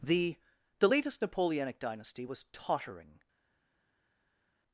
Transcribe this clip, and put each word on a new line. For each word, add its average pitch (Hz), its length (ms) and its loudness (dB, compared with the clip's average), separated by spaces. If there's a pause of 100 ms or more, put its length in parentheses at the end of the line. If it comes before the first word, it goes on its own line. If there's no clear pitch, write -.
The 170 360 2 (420)
The 202 80 8
latest 269 380 4
Napoleonic 160 580 0
dynasty 113 460 -8
was 127 280 -6
tottering. 87 720 -6 (1500)